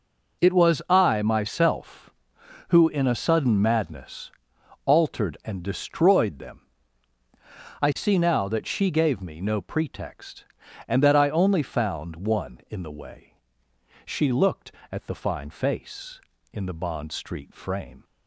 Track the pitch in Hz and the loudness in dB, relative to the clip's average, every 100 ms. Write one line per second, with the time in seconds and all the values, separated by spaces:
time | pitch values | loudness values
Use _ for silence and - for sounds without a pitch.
0 | _ _ _ _ 180 180 170 151 - 185 | _ _ _ _ 4 6 4 2 2 4
1 | 170 110 107 110 104 - 165 82 - - | 4 2 2 0 -2 2 2 2 -8 -20
2 | - _ _ _ - - - 170 160 151 | -20 _ _ _ -20 -20 2 4 6 2
3 | 131 117 - 165 131 104 110 117 95 71 | 0 0 2 2 4 2 4 2 -2 -10
4 | - - - _ _ _ _ - - 156 | -14 -18 -18 _ _ _ _ -8 2 2
5 | 160 - 98 - - 95 87 92 - - | 2 -2 -4 -4 -8 -6 -6 -6 -10 2
6 | 175 185 110 67 65 - _ _ _ _ | 4 4 2 -4 -14 -16 _ _ _ _
7 | _ _ _ _ - - - - 147 - | _ _ _ _ -20 -20 -20 -4 -2 0
8 | - 190 170 135 98 107 - - 196 156 | 0 2 2 0 0 -4 -4 -2 0 2
9 | 160 113 87 78 101 107 - 160 160 - | 0 0 -6 -6 -2 -2 -2 -4 -4 -6
10 | 78 - - - _ _ - - - 127 | -12 -12 -20 -20 _ _ -20 -20 -2 2
11 | 143 143 143 156 196 190 139 - 107 80 | 4 4 2 2 2 2 0 0 0 -2
12 | 82 82 101 110 67 60 _ 101 82 76 | -8 -6 -2 -2 -2 -14 _ -8 -8 -10
13 | 67 62 _ _ _ _ _ _ _ - | -12 -16 _ _ _ _ _ _ _ -20
14 | - - 143 123 185 - - - - 101 | -14 -2 0 2 0 0 -16 -20 -10 -10
15 | - 92 101 80 73 - 139 117 - - | -8 -6 -4 -4 -8 -4 -2 -2 -8 -16
16 | - - _ _ _ 107 92 82 90 78 | -16 -18 _ _ _ -6 -6 -4 -4 -4
17 | 78 - - 80 69 - - 98 65 64 | -6 -10 -8 -8 -10 -12 -6 -6 -6 -18
18 | _ _ | _ _